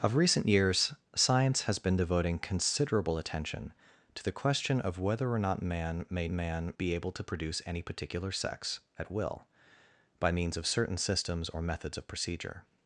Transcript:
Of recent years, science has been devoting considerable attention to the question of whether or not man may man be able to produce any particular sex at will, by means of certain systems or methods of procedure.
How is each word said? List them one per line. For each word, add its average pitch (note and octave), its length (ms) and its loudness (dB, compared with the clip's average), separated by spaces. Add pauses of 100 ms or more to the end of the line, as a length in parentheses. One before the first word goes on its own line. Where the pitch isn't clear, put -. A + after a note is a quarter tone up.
Of A2 120 2
recent F3 320 4
years, G2 480 6 (200)
science C3 480 4
has G#2 140 2
been F#2 180 2
devoting F2 440 2
considerable F#2 800 0
attention D2+ 520 -6 (440)
to - 80 -12
the G2 80 0
question C#3 500 0
of F2+ 160 -2
whether A2+ 340 0
or A#2 60 0
not F#2+ 240 0
man E2+ 480 -2
may F2 200 -2
man E2+ 500 -2
be F2 160 0
able F2 160 -4
to - 120 -10
produce D#2+ 400 -6
any F2 200 -6
particular F2 480 -6
sex - 480 -6 (180)
at - 140 -8
will, F#2+ 340 -4 (760)
by E2+ 120 4
means E2+ 260 0
of E2 80 -6
certain A2+ 320 0
systems F2 520 -2
or E2 120 -6
methods D#2+ 340 -4
of - 120 -10
procedure. F2 560 -8 (220)